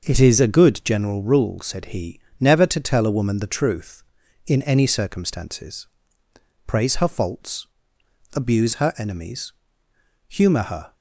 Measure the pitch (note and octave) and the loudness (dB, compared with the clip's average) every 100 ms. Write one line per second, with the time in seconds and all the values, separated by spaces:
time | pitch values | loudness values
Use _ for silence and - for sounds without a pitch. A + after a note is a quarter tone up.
0 | - B2+ C3 A2 A2 C#3+ F3 G2+ - G#2+ | 2 6 6 6 4 6 4 4 -4 -4
1 | G#2 G2+ G2+ C#3 G#2 F2+ - F#2+ - F#2+ | -2 -6 0 0 0 -4 -8 -8 -10 -10
2 | E2+ - _ - C3 D#3 F3+ E3 - B2+ | -10 -14 _ 0 4 4 4 0 0 0
3 | A2 G#2 G2+ G2+ G2+ - C3+ E2 - - | 0 0 -2 -4 -6 -4 -2 -4 -10 -20
4 | _ _ _ _ - C#3 C#3 C3+ C3+ - | _ _ _ _ -2 -2 2 2 2 0
5 | G2+ - F2 - E2+ - - - - _ | -2 -6 -8 -8 -12 -12 -12 -16 -18 _
6 | _ _ _ _ _ _ - A2 B2+ - | _ _ _ _ _ _ -6 -2 0 0
7 | F3 - F#2 A2 - - - _ _ _ | 0 -2 -4 -6 -10 -10 -12 _ _ _
8 | _ _ _ D3 B2 A2+ A2+ - D3+ - | _ _ _ -6 0 2 2 0 -2 -4
9 | G#2+ F2 E2+ B2 - _ _ _ _ _ | -8 -8 -10 -12 -14 _ _ _ _ _
10 | _ _ _ - G3 C#3+ F#2+ E2+ - _ | _ _ _ 0 2 2 -2 -10 -14 _